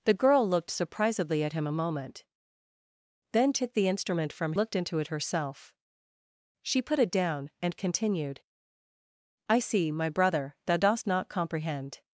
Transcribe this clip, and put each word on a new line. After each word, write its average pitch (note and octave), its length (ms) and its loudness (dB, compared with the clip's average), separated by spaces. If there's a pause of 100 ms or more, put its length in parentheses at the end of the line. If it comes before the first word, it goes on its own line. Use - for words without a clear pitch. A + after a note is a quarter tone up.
The G#3+ 80 6
girl C4 340 4
looked F3+ 240 0
surprisedly E3+ 720 -2
at D3+ 100 -2
him D#3 140 -2
a D3 40 -2
moment; D3+ 540 -4 (1080)
then C4 200 4
took B3 200 -4
the G3 140 2
instrument F3 460 -2
from D#3+ 220 -4
looked G#3+ 200 0
into F3 240 -2
it D3+ 100 -4
herself. D3+ 680 -6 (880)
She - 180 0
put D4 180 -2
it G#3 120 4
down, D#3+ 400 -2 (100)
and F3 160 -2
continued. F3 640 -2 (1080)
"I A#3 100 4
see, F3+ 320 0
my D#3+ 180 -2
brother, D#3 560 0
thou F3 120 2
dost G3+ 280 2
not F#3 240 0
comprehend. D#3 720 -4 (180)